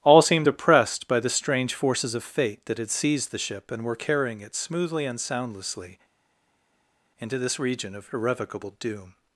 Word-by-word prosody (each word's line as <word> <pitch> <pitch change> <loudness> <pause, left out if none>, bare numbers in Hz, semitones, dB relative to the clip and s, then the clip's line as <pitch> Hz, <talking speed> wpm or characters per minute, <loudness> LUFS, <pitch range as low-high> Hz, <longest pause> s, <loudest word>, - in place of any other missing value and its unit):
All 155 +2 +11
seemed 160 -2 +5
oppressed 155 +2 +5
by 125 -2 +3
the 125 - -2
strange 130 -3 +1
forces 130 -3 0
of 120 - -4
fate 105 - -3
that 115 - -3
had 115 -2 -7
seized 150 +2 +1
the - - -6
ship 100 +3 -6
and 115 -2 -6
were 115 0 -4
carrying 130 -7 -1
it, 105 +2 -17
smoothly 165 -3 -2
and 120 -3 -6
soundlessly, 100 -7 -6 1.2
into 120 +3 -5
this 125 0 -1
region 125 -8 -4
of 100 0 -14
irrevocable 115 -4 -4
doom. 100 -5 -8
125 Hz, 175 wpm, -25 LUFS, 110-140 Hz, 1.2 s, All